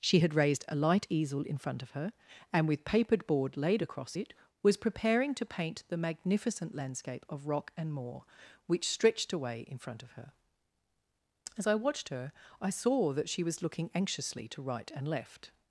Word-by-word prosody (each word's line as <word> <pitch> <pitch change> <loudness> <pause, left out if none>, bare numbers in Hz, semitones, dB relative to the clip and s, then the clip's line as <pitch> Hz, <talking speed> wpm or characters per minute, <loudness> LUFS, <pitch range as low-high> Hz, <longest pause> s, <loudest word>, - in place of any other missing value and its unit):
She 185 -4 +7
had 165 -2 +4
raised 145 -3 +4
a 155 - -3
light 165 +7 +4
easel 150 -3 0
in 145 -1 -4
front 130 - -5
of 125 - -12
her, 155 +11 -5 0.4
and 160 -2 +5
with 150 -1 0
papered 225 +1 +4
board 140 -2 +1
laid 180 +10 +3
across - - -6
it, - - -6 0.3
was 205 -1 +7
preparing 225 +5 +2
to 235 -1 -3
paint 170 -6 -5
the 175 - -3
magnificent 170 +4 -1
landscape 130 -3 -7
of 150 -1 -9
rock 145 -1 -2
and 160 -2 -4
moor 125 -4 -8 0.4
which 175 +1 +2
stretched 220 -1 +4
away 120 -9 -4
in 130 - -11
front 120 -2 -11
of 125 - -19
her. - - -17 1.2
As 205 - -3
I 210 - +6
watched 285 +7 -1
her 130 +2 -7 0.3
I 190 +1 0
saw 240 - +3
that 150 +2 -1
she 175 - -1
was 170 0 -2
looking 165 +1 -3
anxiously 145 - -2
to 140 - -10
right 125 -3 -5
and 140 -1 -6
left. 160 0 -6
160 Hz, 190 wpm, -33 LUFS, 140-200 Hz, 1.2 s, She